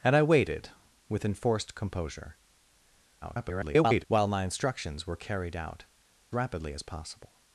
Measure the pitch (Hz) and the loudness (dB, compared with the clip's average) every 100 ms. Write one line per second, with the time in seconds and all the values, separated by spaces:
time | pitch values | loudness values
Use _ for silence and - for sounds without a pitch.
0 | 127 147 151 156 90 69 - - _ _ | 6 6 8 6 6 -2 -8 -20 _ _
1 | _ 104 110 98 123 107 - - 98 95 | _ -2 -2 0 2 0 -2 -6 -6 -4
2 | 78 - 76 - _ _ _ _ _ _ | -6 -8 -14 -18 _ _ _ _ _ _
3 | _ _ - 120 104 90 101 156 117 113 | _ _ -10 -8 -6 -6 2 4 6 2
4 | - 110 101 98 92 - 135 - 85 73 | 4 2 2 0 -2 -2 -4 -4 -8 -8
5 | 85 85 - 101 87 85 80 80 - _ | -8 -8 -6 -6 -4 -6 -10 -12 -20 _
6 | _ _ _ 120 127 82 78 71 - 80 | _ _ _ -6 -4 -6 -8 -10 -10 -12
7 | 80 - - _ _ | -12 -16 -20 _ _